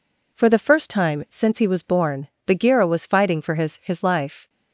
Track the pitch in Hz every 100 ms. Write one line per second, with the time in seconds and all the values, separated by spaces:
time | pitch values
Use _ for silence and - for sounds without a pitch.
0 | _ _ _ _ 233 220 - 302 - 214
1 | 165 147 - - 220 214 214 180 - 180
2 | 160 139 151 _ - 185 233 262 175 170
3 | - 196 202 160 - 160 156 - - 214
4 | 190 175 147 - _ _ _